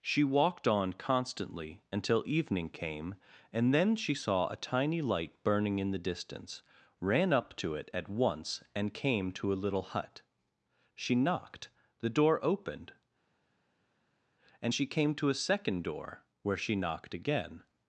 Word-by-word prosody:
She 145 Hz, -, +4 dB
walked 145 Hz, +5 st, +3 dB
on 100 Hz, -3 st, +3 dB
constantly 100 Hz, -, -3 dB
until 105 Hz, +3 st, +2 dB
evening 100 Hz, -, 0 dB
came, 80 Hz, +3 st, -6 dB, 0.4 s
and 120 Hz, +3 st, +4 dB
then 180 Hz, +10 st, +5 dB
she 215 Hz, -10 st, 0 dB
saw 100 Hz, -9 st, +1 dB
a -, -, -6 dB
tiny 145 Hz, +6 st, 0 dB
light 85 Hz, -, -2 dB
burning 105 Hz, -1 st, +2 dB
in 100 Hz, 0 st, -1 dB
the 95 Hz, -2 st, -3 dB
distance, 90 Hz, 0 st, -7 dB, 0.4 s
ran -, -, +3 dB
up -, -, +2 dB
to 75 Hz, -, -3 dB
it -, -, -8 dB
at -, -, -4 dB
once, 105 Hz, -7 st, 0 dB
and 105 Hz, 0 st, -2 dB
came 105 Hz, -9 st, +1 dB
to 100 Hz, +1 st, -1 dB
a 95 Hz, 0 st, -4 dB
little 95 Hz, -2 st, -2 dB
hut. -, -, -5 dB, 0.7 s
She -, -, 0 dB
knocked, 125 Hz, +2 st, 0 dB, 0.3 s
the 115 Hz, -, -1 dB
door 150 Hz, +6 st, +5 dB
opened, 195 Hz, +4 st, -2 dB, 1.7 s
and 120 Hz, 0 st, +1 dB
she 140 Hz, +3 st, +2 dB
came 150 Hz, +1 st, +2 dB
to 145 Hz, -, 0 dB
a 135 Hz, -, +4 dB
second 140 Hz, -, 0 dB
door, -, -, -8 dB, 0.2 s
where 100 Hz, -1 st, 0 dB
she 110 Hz, -, 0 dB
knocked 85 Hz, -5 st, -3 dB
again. -, -, -3 dB
105 Hz, 155 wpm, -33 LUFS, 95-140 Hz, 1.7 s, then